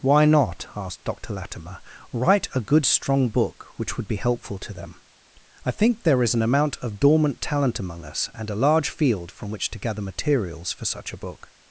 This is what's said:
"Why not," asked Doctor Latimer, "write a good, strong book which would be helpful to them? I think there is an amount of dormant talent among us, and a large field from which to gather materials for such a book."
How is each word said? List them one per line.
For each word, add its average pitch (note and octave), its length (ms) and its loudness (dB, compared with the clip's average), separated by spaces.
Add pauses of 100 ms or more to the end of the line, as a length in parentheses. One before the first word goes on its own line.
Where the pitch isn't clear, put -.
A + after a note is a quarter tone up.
"Why D3 240 6
not," D3 400 4 (100)
asked F#2+ 280 -8
Doctor - 280 -6
Latimer, F#2 480 -8 (320)
"write D3+ 440 0
a A2+ 120 0
good, D#3 200 4
strong C3+ 420 2
book G#2 460 0
which - 220 -6
would G#2+ 100 -6
be A2 80 0
helpful A#2 420 -2
to - 160 -10
them? F#2 260 -12 (640)
I B2+ 60 0
think A3 340 2
there C3 200 4
is A#2 100 2
an A#2 80 2
amount C3+ 360 2
of G#2 220 -6
dormant D3+ 400 4
talent C#3+ 380 0
among F2 260 -6
us, D2 300 -6
and G#2+ 160 -8
a G#2+ 140 0
large D3+ 260 2
field G2+ 420 0
from G2+ 200 -8
which G#2 180 -4
to G#2+ 100 -8
gather G#2+ 220 -4
materials F#2+ 720 -2
for - 140 -8
such - 280 -6
a - 40 -10
book." - 360 -12 (160)